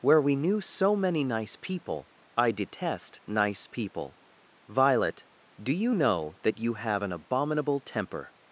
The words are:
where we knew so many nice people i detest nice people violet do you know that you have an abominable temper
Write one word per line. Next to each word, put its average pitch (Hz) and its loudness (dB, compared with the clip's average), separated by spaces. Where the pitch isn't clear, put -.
where 151 6
we 139 4
knew 180 0
so 196 0
many 180 0
nice 113 -2
people 90 -6
i 120 4
detest 104 -6
nice 104 0
people 85 -6
violet 117 2
do 107 -2
you 214 0
know 95 2
that 107 0
you 113 -2
have 107 -2
an 98 -4
abominable 139 -2
temper 82 -6